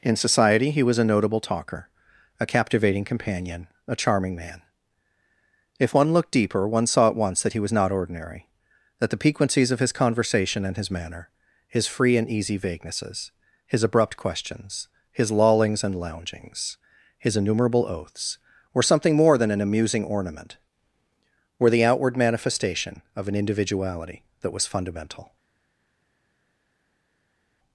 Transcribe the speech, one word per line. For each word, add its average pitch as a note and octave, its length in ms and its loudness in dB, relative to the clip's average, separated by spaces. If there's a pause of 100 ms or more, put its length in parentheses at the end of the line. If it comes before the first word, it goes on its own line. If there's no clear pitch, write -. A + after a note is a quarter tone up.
In A#2 120 4
society A2 560 4
he C#3+ 100 0
was A#2+ 160 2
a A#2 80 4
notable G#2+ 340 2
talker, - 500 -8 (500)
a A2+ 80 -2
captivating G#2 580 2
companion, F2+ 640 -6 (200)
a B2 80 -4
charming F#2+ 400 0
man. E2 280 -14 (1160)
If B2+ 140 2
one C#3+ 180 6
looked E3 200 2
deeper, G2+ 360 2
one A2+ 200 2
saw A#2 200 6
at A2 80 2
once G2+ 280 0
that G#2+ 100 -2
he A2+ 60 -2
was G#2 120 -2
not G2+ 200 2
ordinary, E2+ 580 -6 (480)
that - 140 0
the A#2 60 -2
piquancies C#3+ 520 2
of B2 100 0
his B2+ 120 0
conversation A2+ 760 0
and F#2+ 100 -6
his G2 160 -6
manner E2+ 380 -8 (380)
his A#2 180 -2
free B2 300 2
and A2 120 0
easy G#2+ 300 -4
vaguenesses, - 720 -10 (340)
his A2+ 200 0
abrupt A2 320 2
questions, - 720 -10 (240)
his A2 180 -2
lollings A2 540 2
and G2 100 -4
loungings, - 840 -12 (380)
his G#2+ 200 -2
innumerable A2+ 500 2
oaths - 520 -10 (360)
were B2+ 80 2
something D#3 320 2
more D#3 240 6
than A2+ 140 2
an G#2 100 0
amusing G#2+ 420 0
ornament, F#2+ 540 -8 (1000)
were A#2+ 100 6
the A2+ 160 4
outward B2+ 320 2
manifestation A2+ 840 -2 (120)
of G#2 140 -6
an G2+ 60 -4
individuality F#2+ 880 -4 (160)
that - 120 -6
was F#2+ 120 -4
fundamental. F2 680 -8 (2500)